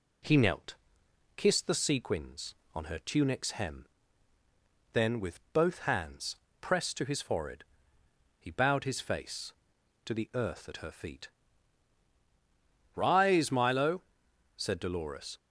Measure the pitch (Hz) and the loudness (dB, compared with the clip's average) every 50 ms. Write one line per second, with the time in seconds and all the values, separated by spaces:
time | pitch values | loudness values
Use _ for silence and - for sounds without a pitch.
0 | _ _ _ _ - - 156 143 117 95 78 - _ - - _ _ _ _ _ | _ _ _ _ 2 4 6 6 6 6 4 0 _ -18 -18 _ _ _ _ _
1 | _ _ _ _ _ _ _ - - 202 196 - - - 175 - - - 147 127 | _ _ _ _ _ _ _ 2 2 2 2 4 0 0 -2 0 2 0 0 0
2 | - - 104 82 71 64 67 - - - - _ _ _ _ 80 78 78 82 80 | 0 -2 -2 -2 -2 -10 -12 -12 -14 -14 -14 _ _ _ _ -10 -8 -6 -8 -8
3 | _ - - 151 143 131 131 - - - - - 104 78 73 65 - _ _ _ | _ 0 2 2 2 2 0 -2 -6 -8 -4 -4 -6 -6 -6 -12 -16 _ _ _
4 | _ _ _ _ _ _ _ _ _ _ _ _ _ _ _ _ _ _ - 120 | _ _ _ _ _ _ _ _ _ _ _ _ _ _ _ _ _ _ 0 2
5 | 113 113 120 117 98 87 - - _ _ _ 156 165 180 170 - - 151 127 95 | 2 2 2 -2 -4 -6 -6 -10 _ _ _ 4 4 4 2 -2 -2 -2 -2 -2
6 | 80 76 69 - - - - _ _ _ _ _ - - 185 175 - - - - | -2 -8 -12 -10 -10 -10 -10 _ _ _ _ _ 0 0 0 2 2 -4 -4 -6
7 | 147 123 143 - - - 110 85 78 69 60 - - _ _ _ _ _ _ _ | -4 -4 -4 -6 -2 -4 -4 -2 -2 -6 -10 -14 -18 _ _ _ _ _ _ _
8 | _ _ _ _ _ _ _ _ _ 92 82 - 127 139 143 135 - 135 123 - | _ _ _ _ _ _ _ _ _ -12 -2 0 2 2 2 0 -2 -4 -6 -6
9 | - - 98 80 - - - - - - _ _ _ _ _ _ _ _ _ _ | -4 -4 -4 -4 -4 -10 -12 -12 -12 -14 _ _ _ _ _ _ _ _ _ _
10 | _ - 117 110 110 - - 127 117 92 71 - - - - - - 80 - - | _ -6 -4 -4 -6 -4 -4 -4 -4 -4 -6 -8 -14 -14 -14 -12 -12 -12 -12 -10
11 | - 85 67 - - - _ _ _ _ _ _ _ _ _ _ _ _ _ _ | -12 -12 -12 -12 -18 -20 _ _ _ _ _ _ _ _ _ _ _ _ _ _
12 | _ _ _ _ _ _ _ _ _ _ _ _ _ _ _ _ _ _ _ 87 | _ _ _ _ _ _ _ _ _ _ _ _ _ _ _ _ _ _ _ 0
13 | 98 127 170 190 196 196 185 175 143 - 135 127 120 123 127 135 143 156 175 185 | 2 4 6 6 6 6 6 4 4 2 2 4 4 4 4 4 2 2 0 -2
14 | _ _ _ _ _ _ _ _ _ _ _ - - - 98 85 - 92 87 87 | _ _ _ _ _ _ _ _ _ _ _ -6 -2 -2 -2 -2 -2 -4 -2 -2
15 | 78 73 69 65 - - - _ _ _ | -4 -6 -8 -10 -12 -14 -14 _ _ _